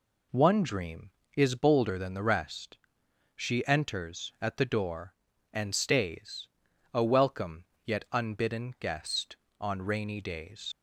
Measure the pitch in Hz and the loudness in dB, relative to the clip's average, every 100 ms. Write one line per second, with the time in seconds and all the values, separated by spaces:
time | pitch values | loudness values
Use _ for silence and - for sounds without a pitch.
0 | _ _ _ 123 160 214 143 101 85 82 | _ _ _ 4 6 6 0 -2 -6 -10
1 | 92 _ _ - 135 123 147 147 107 92 | -16 _ _ 2 2 6 6 8 6 0
2 | 92 95 107 101 - - - - _ _ | -4 -2 2 0 0 -12 -14 -20 _ _
3 | _ _ _ - - 120 - 143 147 98 | _ _ _ -10 -2 -2 2 0 0 -4
4 | 85 87 - _ 110 - 131 113 90 82 | -6 -10 -14 _ -6 -2 0 0 -2 -6
5 | 92 _ _ _ _ 107 104 - - 139 | -10 _ _ _ _ -6 -2 -2 2 2
6 | 92 - - - - _ _ _ _ 123 | 2 -6 -14 -16 -16 _ _ _ _ 0
7 | 113 131 139 - 90 82 - _ - 104 | 4 4 4 0 -8 -8 -18 _ -4 -4
8 | - 120 117 104 113 113 123 - 98 78 | -2 -2 -2 -2 -2 -2 -8 -6 -6 -6
9 | - - - - _ _ 104 95 92 107 | -4 -4 -4 -16 _ _ -4 -2 -2 -2
10 | 104 104 98 82 85 98 - - | -2 -6 -6 -8 -10 -14 -14 -12